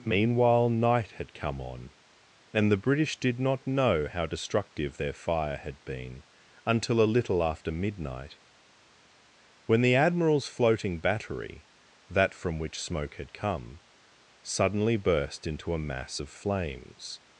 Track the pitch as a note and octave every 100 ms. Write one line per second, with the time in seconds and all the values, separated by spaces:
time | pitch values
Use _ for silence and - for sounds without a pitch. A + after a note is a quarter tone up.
0 | - F#2 A2+ A#2+ A#2+ A#2+ A#2+ A2+ A#2 A#2+
1 | G2+ - C#2 - D#2 C2+ B1+ B1+ B1 _
2 | _ _ _ _ _ A2 G#2 G2+ B2 C#3+
3 | D#3 - B2+ A#2+ C3 C3+ - C3+ B2+ E2
4 | D2 F2 D#2+ E2+ - G#2+ - - C#2+ -
5 | D2 C#2 - E2 D2+ C#2 D#2 C2+ - C2
6 | B1+ B1+ - _ - - - A2+ - A2+
7 | G#2+ A2+ - F2+ E2 D#2 - D#2+ G2+ G#2
8 | D2 B1+ C#2+ - _ _ _ _ _ _
9 | _ _ _ _ _ _ - A2+ B2 B2+
10 | D#3+ F3 D#3+ D3 - - A#2 A2 G2+ E2+
11 | F2+ G#2+ - C2+ G#1+ - _ _ _ _
12 | _ F#2 F#2+ - F2+ D#2+ D#2+ - - E2+
13 | C#2+ - C#2+ - G#2 E2 A#1 D2+ _ _
14 | _ _ _ _ - - F#2+ G#2 A2 A2+
15 | F#2+ D#2+ C#2 - E2+ D2+ - E2 D2+ C2
16 | - - D2 - G2+ G2 D#2+ B1+ - -
17 | - - _